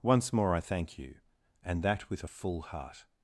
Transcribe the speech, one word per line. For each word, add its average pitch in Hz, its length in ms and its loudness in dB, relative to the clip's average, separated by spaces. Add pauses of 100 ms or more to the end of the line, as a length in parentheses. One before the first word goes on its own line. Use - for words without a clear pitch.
"Once 123 320 4
more 101 220 4
I 85 40 2
thank 85 380 -4
you, 65 220 -14 (440)
and 87 200 -2
that 101 260 0
with 95 140 -6
a 87 40 -10
full 87 360 -6
heart. - 440 -12 (180)